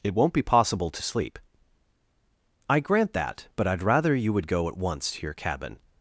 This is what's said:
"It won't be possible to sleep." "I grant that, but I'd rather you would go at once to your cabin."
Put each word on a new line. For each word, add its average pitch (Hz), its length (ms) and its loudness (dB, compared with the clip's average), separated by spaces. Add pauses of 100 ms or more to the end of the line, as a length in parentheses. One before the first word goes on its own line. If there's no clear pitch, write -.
"It 98 120 -2
won't 139 180 4
be 151 80 2
possible 107 480 2
to - 140 -10
sleep." - 380 -6 (1300)
"I 147 120 4
grant 208 340 0
that, 71 320 -4 (100)
but 98 100 2
I'd 92 140 0
rather 139 340 2
you 110 160 0
would 98 160 0
go 85 220 0
at - 80 -8
once 87 360 -4
to - 100 -10
your 76 100 -6
cabin." 65 460 -8 (220)